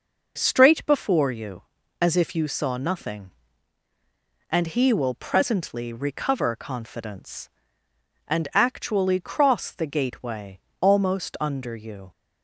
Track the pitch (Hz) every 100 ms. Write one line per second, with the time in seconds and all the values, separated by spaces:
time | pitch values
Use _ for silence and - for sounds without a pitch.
0 | _ _ _ - - - 262 320 - 285
1 | - 170 139 117 107 95 _ _ _ _
2 | 175 170 165 165 151 - 139 127 143 185
3 | - 107 95 _ _ _ _ _ _ _
4 | _ _ _ _ _ 170 165 240 254 202
5 | 131 123 - - - 208 - 120 120 117
6 | 143 - - 262 135 113 - 127 113 120
7 | 110 101 - - - _ _ _ _ _
8 | _ _ - 165 156 196 254 - - 208
9 | 185 185 - - 285 233 - - 156 151
10 | 131 - 123 110 101 98 _ _ 190 202
11 | 190 190 - - 151 139 123 113 110 101
12 | 92 _ _ _